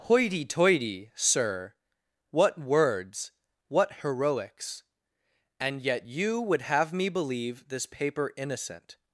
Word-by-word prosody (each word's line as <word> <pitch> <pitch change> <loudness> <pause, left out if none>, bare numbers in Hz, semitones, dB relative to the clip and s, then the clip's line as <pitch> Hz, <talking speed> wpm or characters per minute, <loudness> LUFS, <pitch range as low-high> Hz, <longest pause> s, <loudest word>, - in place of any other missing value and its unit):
"Hoity 225 - +4
toity, 120 - +3
sir! 90 0 +2 0.6
What - - +4
words! 130 -10 +1 0.3
What - - +2
heroics! 145 0 -3 0.8
And 135 +1 -2
yet 130 -3 -1
you 205 - -1
would 220 -6 +1
have 160 +3 +1
me 185 +1 0
believe 125 -8 -4
this 130 -1 -4
paper 145 0 -3
innocent?" 130 -11 -7
140 Hz, 110 wpm, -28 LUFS, 125-170 Hz, 0.8 s, Hoity